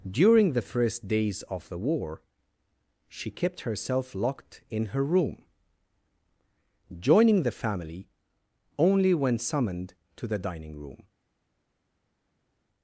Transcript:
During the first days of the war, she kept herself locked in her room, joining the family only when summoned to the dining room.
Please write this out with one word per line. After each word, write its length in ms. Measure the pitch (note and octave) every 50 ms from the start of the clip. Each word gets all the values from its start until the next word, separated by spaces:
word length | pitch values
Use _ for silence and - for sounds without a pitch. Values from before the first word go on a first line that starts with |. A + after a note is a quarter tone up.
| - F#2+
During 440 | F#2+ A#2+ F3 A3 A#3 A3+ G#3+ F3 B2+
the 100 | B2 -
first 440 | - - A#2+ A#2+ A2 - - -
days 360 | F#2+ G#2+ A2 A2 G#2 G2 - -
of 260 | - G2 F2+ - -
the 80 | F2+
war, 460 | E2+ G2+ C3+ E3 C3+ F#2 D#2 D#2 - _ _ _ _ _ _ _ _ _ _ _ _ _ _ _ _ _
she 220 | _ - - - A#2
kept 320 | - - E3+ F3+ F#3 -
herself 540 | - B2 G#2+ - - - B2+ C3 B2+ - -
locked 480 | F#2 G#2 B2+ C#3 - - _ - - _ _
in 160 | A2 A2 A2+
her 180 | G2 G2+ C3 C#3
room, 400 | C#3+ E3+ F#3 D#3+ F#2+ - - - _ _ _ _ _ _ _ _ _ _ _ _ _ _ _ _ _ _ _ _ _ _ _ _ _ _ _ _ _ F2+
joining 460 | F2 F2+ B2+ D#3+ G#3 A#3 A3+ G#3+ F#3+ C#3+
the 80 | A#2+
family 560 | - - - A2+ G#2 F#2 E2+ D#2+ E2 F2+ G2+ _ _ _ _ _ _ _ _ _ _ _ _ _ _ -
only 340 | D#3 F#3 G3 G3 F#3+ F#3+ F3+
when 240 | D3+ C#3 B2+ A#2+
summoned 560 | A2+ - - - D3 B2 G2+ F2 F2+ F#2 F2+ _ _ _ _ _
to 100 | - -
the 140 | A2 A2 G2
dining 360 | F2 F#2 F2 D#2+ D#2 D#2 D2+
room. 280 | D2 D2 C#2 C2+ - - _ _ _ _ _ _ _ _ _ _ _ _ _ _ _ _ _ _ _ _ _ _ _ _ _ _ _ _ _ _ _ _ _ _ _